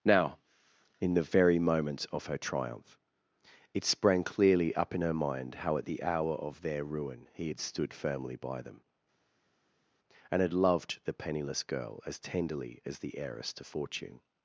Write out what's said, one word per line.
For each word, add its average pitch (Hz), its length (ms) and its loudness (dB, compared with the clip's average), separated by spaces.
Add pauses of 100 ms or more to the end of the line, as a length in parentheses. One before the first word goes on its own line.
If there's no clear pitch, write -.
Now, 92 340 6 (600)
in 90 140 2
the 87 100 4
very 87 360 6
moment 80 520 0
of 76 160 -6
her 76 100 -4
triumph, 60 600 -6 (760)
it 101 120 -2
sprang 92 380 4
clearly 92 520 4
up 85 180 0
in 90 80 -2
her 82 120 2
mind 67 420 -2
how 78 220 -2
at - 80 -4
the 80 180 -6
hour 80 320 0
of 76 260 -8
their 76 220 -2
ruin 71 500 -6
he 85 160 -4
had 76 120 -6
stood - 340 -4
firmly 65 420 -6
by 64 260 -8
them, 62 200 -18 (1500)
and 92 120 2
had 87 120 2
loved 90 520 2
the - 80 -4
penniless 76 500 -4
girl 58 420 -8
as 73 140 -8
tenderly 73 680 -4
as 73 140 -8
the - 180 -8
heiress 62 360 -8
to - 100 -14
fortune. - 580 -8 (240)